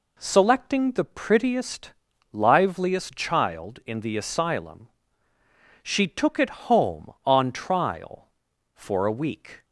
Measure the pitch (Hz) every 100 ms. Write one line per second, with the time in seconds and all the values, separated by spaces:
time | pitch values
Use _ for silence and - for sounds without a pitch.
0 | _ _ - 202 202 254 _ 277 262 247
1 | 165 - - 220 254 247 240 - - _
2 | _ _ _ 107 107 147 190 180 180 185
3 | - - - 170 107 82 87 123 - 113
4 | 110 107 - - 165 127 82 82 117 _
5 | _ _ _ _ _ _ _ _ - -
6 | 196 - 302 - 269 - - 226 110 78
7 | 82 _ - 135 127 - - 185 139 82
8 | - - _ _ _ _ _ _ - 98
9 | 101 110 156 - - - _